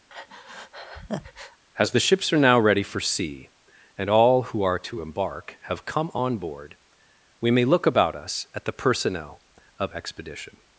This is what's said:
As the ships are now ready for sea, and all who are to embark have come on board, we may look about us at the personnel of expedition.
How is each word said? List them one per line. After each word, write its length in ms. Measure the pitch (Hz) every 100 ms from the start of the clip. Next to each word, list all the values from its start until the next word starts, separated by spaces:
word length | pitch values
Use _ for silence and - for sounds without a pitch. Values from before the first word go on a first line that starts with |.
| _ - - - - - - - - - - 196 - - - _ _ -
As 140 | 107
the 80 | 117
ships 320 | - 190 -
are 60 | 160
now 200 | 135 123
ready 260 | 107 101
for 180 | 98 101
sea, 480 | - - 82 67 64 _ _ _ _ -
and 120 | 98
all 340 | 107 117 127
who 200 | 117 110
are 160 | 95 90
to 220 | - 87
embark 560 | 80 87 95 73 - -
have 220 | - -
come 240 | - 151 165
on 240 | 123 127 113
board, 400 | 85 71 73 - _ _ _ _ _ _
we 100 | 117
may 140 | 123
look 200 | 123 170
about 300 | 165 113 85
us 320 | 73 - - -
at 80 | -
the 80 | -
personnel 680 | - 135 117 113 90 73 - _ _ _ _
of 160 | 98
expedition. 640 | 85 - - 80 73 - - _